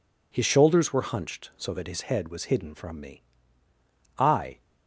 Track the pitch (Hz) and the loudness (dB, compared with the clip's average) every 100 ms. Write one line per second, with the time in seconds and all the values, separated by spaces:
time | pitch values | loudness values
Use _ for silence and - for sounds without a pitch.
0 | _ _ _ - 113 139 151 170 151 135 | _ _ _ -4 2 6 8 6 2 -2
1 | 120 110 80 - - _ - 87 87 87 | -2 -6 -6 -12 -18 _ -8 -8 -6 -8
2 | - 117 82 85 - 123 78 76 85 80 | -4 -4 -4 -10 -2 -2 -2 -12 -12 -12
3 | 71 67 _ _ _ _ _ _ _ _ | -14 -16 _ _ _ _ _ _ _ _
4 | _ - 139 131 65 65 _ _ | _ 2 2 2 -2 -14 _ _